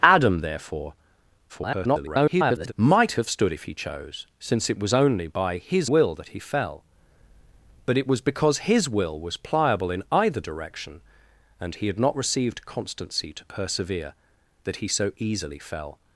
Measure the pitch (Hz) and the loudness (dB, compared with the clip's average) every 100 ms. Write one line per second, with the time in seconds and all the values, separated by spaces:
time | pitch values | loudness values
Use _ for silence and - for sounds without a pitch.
0 | 170 185 123 87 78 78 - 78 73 - | 8 8 6 2 -2 -6 -8 -8 -8 -14
1 | _ _ _ _ _ - - 98 107 143 | _ _ _ _ _ -8 -4 -2 0 0
2 | 78 135 151 180 147 120 - - 120 196 | 0 2 4 4 2 0 -4 2 6 6
3 | 240 - 117 - 98 76 - 80 73 73 | 4 2 -2 2 2 0 -8 -8 -8 -8
4 | 73 - - _ - 117 - 104 101 127 | -10 -14 -16 _ -2 -2 0 -2 2 4
5 | 143 104 82 92 92 87 - 185 135 156 | 4 2 -4 -2 -2 -4 -2 -2 2 4
6 | 113 78 73 - - 143 98 73 _ _ | 4 0 -12 -14 -4 -4 -4 -8 _ _
7 | _ _ - - - - - - - 127 | _ _ -20 -20 -20 -20 -20 -10 0 0
8 | 135 127 - 135 151 147 - 233 160 104 | 2 0 0 2 2 2 2 2 2 0
9 | 85 78 85 - - 156 147 101 90 90 | 0 -4 -8 -10 -2 2 2 2 0 -2
10 | - 175 220 123 78 78 80 - - 78 | 0 2 2 -2 -8 -10 -10 -12 -16 -16
11 | - - _ _ _ _ 107 107 104 95 | -20 -20 _ _ _ _ -10 -4 -4 0
12 | 131 139 123 135 123 - - - 101 - | 0 0 -2 0 -2 -4 -10 -8 -8 -10
13 | 90 - 78 - - - 95 - 90 90 | -8 -8 -8 -14 -14 -8 -6 -4 -2 -4
14 | 73 - _ _ _ _ - - 101 - | -6 -14 _ _ _ _ -8 -6 -4 -2
15 | 101 - 110 107 76 73 - 78 73 - | -2 -2 -4 -4 -6 -12 -10 -10 -10 -14
16 | _ | _